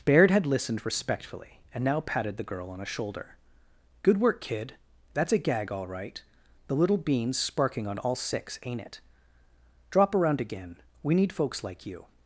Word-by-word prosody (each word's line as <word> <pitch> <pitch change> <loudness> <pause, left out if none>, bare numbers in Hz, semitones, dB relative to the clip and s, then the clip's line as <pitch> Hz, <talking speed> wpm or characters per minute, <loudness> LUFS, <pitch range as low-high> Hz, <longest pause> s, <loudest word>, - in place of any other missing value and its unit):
Baird 165 +7 +9
had 205 -2 +5
listened 130 -6 -1
respectfully - - -4
and 120 - -4
now 140 +4 +2
patted 105 -8 -3
the - - -5
girl 90 -2 -8
on 95 +1 -11
a - - -8
shoulder. 105 -3 -7 0.7
"Good 195 +1 +6
work, 240 -1 +3
Kid! 110 -1 -6 0.4
That's - - +1
a - - +6
gag, 105 -3 -1
all 95 -2 -5
right. 95 +2 -9 0.4
The 135 - -2
little 180 +7 +4
bean's 130 -5 0
sparking 130 -7 0
on 100 0 -5
all 125 0 -1
six, - - -4
ain't 120 -2 -6
it? - - -15 0.9
Drop 195 +1 +5
around 160 -7 +3
again. 95 -6 -9 0.2
We 150 +3 +2
need 190 +1 +3
folks 150 -11 -2
like 95 -2 -10
you. - - -11
125 Hz, 180 wpm, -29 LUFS, 100-155 Hz, 0.9 s, Baird